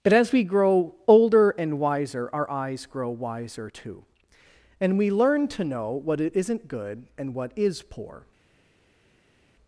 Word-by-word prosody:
But 200 - +5
as 235 +1 +5
we 255 -3 +4
grow 190 -2 +2
older 220 -1 +7
and 155 -5 -4
wiser 140 -4 -3
our 150 0 -3
eyes 135 -2 -7
grow 130 -3 -7
wiser 115 -2 -10
too, - - -17 0.8
and 190 0 +1
we 205 0 +2
learn 275 +7 +2
to 200 - -6
know 120 -8 -6
what 150 +2 -4
isn't 185 +4 -3
good 115 -2 -11
and 135 -3 -8
what 125 -1 -8
is 205 -7 -2
poor. - - -17
155 Hz, 150 wpm, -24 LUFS, 130-200 Hz, 0.8 s, older